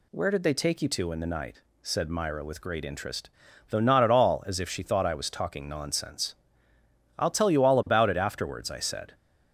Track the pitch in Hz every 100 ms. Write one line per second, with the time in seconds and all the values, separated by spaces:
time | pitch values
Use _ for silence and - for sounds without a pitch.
0 | _ - 185 196 175 135 170 170 139 -
1 | 85 80 85 82 67 - _ _ - -
2 | 80 85 80 76 73 78 90 82 73 71
3 | - - - _ - - _ 110 113 135
4 | 113 123 107 76 - 92 90 - 90 101
5 | 90 76 - - 90 73 71 76 71 -
6 | 78 73 - - _ _ _ _ _ _
7 | _ - 165 - 214 151 131 131 - 110
8 | 113 87 101 - 78 60 - 65 - 50
9 | - _ _ _ _